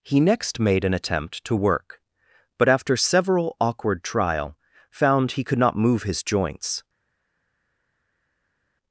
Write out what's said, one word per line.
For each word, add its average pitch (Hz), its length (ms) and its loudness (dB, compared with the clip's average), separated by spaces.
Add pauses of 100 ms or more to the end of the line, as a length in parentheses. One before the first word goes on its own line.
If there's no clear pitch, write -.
He 139 160 2
next 190 400 0
made 98 240 2
an 92 100 0
attempt 82 520 -6
to 117 100 -2
work 98 460 -2 (600)
but 120 100 4
after 131 260 2
several 180 640 0
awkward 110 440 -2
trial 80 520 -2 (360)
found 135 400 2
he 135 120 -4
could 123 140 -2
not 123 180 2
move 113 280 2
his 95 180 -4
joints. - 640 -4 (2000)